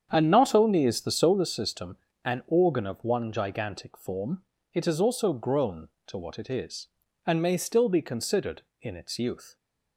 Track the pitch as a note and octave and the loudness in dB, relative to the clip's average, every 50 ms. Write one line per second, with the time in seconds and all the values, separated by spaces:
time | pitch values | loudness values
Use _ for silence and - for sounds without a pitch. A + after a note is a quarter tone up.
0 | _ _ - D#3+ D#3+ D#3 F3+ A#3+ C4+ - - G#3+ A3 A3+ G3+ E3+ C#3 A#2+ G#2+ - | _ _ 2 2 4 6 6 6 6 6 4 4 4 6 4 4 4 2 2 0
1 | - A2 - - - D#3+ G3 G3+ E3+ - - - G#2+ - - - - F2+ F#2+ _ | -4 -4 0 2 4 4 4 2 0 -2 -2 -4 -6 -6 -6 -8 -12 -12 -14 _
2 | _ _ _ _ _ B2+ B2 - - - E3 F3 F3+ F3 C#3 B2+ G2+ G2 F#2 - | _ _ _ _ _ -4 -4 -4 -4 0 4 4 4 4 2 0 -4 -4 -8 -6
3 | - A2+ A#2+ A#2+ A#2 A2 G#2 A#2 G2+ G2 F#2+ A2+ G#2+ G#2 F#2+ - - - - - | -2 0 0 0 -2 -4 -2 -2 -4 -2 -4 -4 -6 -6 -8 -10 -14 -18 -20 -12
4 | - - F#2 F#2 G2+ B2+ F#3+ F#3+ _ _ _ _ _ _ _ F3 D#3+ F3 D#3+ D3 | -8 -6 -4 -4 -2 -4 -4 -6 _ _ _ _ _ _ _ -2 -2 0 0 2
5 | G3 A#3+ A#3 - - G3 D3+ A#2 - B2 C3+ D3 C3+ G#2+ E2+ D#2+ D#2+ - _ _ | 2 0 0 0 -2 -2 -2 -2 -2 0 0 0 0 -2 -4 -8 -14 -18 _ _
6 | _ - - G2 E2+ D#2+ - - A2 - C3 A#2 E2 D#2+ - - - _ _ _ | _ -12 -10 -8 -8 -8 -10 -10 -8 -6 -6 -6 -6 -8 -12 -14 -14 _ _ _
7 | _ _ _ _ _ F3 E3 E3 E3 F3 F#3 E3+ - - - A#3 B3 A3+ F3+ E3 | _ _ _ _ _ -2 0 2 2 0 0 -2 -4 0 2 2 2 4 2 0
8 | C#3 - C3 A2+ - - - G3 - F2 D#2+ - _ _ _ _ - A2 F#2 E2+ | 0 -2 -6 -6 -2 0 0 0 0 -2 -8 -8 _ _ _ _ -12 -10 -10 -10
9 | E2+ - - - A#2 A#2+ F2+ - - - _ _ _ _ _ _ _ _ _ | -12 -10 -6 -4 -2 -2 -4 -6 -12 -20 _ _ _ _ _ _ _ _ _